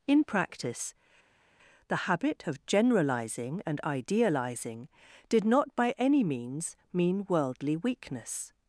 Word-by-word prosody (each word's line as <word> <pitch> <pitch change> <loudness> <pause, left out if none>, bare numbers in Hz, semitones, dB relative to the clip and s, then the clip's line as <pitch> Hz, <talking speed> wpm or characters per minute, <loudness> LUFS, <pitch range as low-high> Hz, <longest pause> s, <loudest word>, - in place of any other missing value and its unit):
In 290 +2 +7
practice, - - -3 0.9
the - - -1
habit 290 +3 0
of 150 -3 -6
generalizing 150 - +2
and 155 -2 -3
idealizing 130 - -1 0.4
did 225 -3 +4
not 275 +6 +4
by 240 0 +2
any 265 +2 +5
means 135 - -4 0.2
mean 180 +3 +1
worldly 150 -3 0
weakness. 160 - -5
165 Hz, 110 wpm, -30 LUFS, -, 0.9 s, In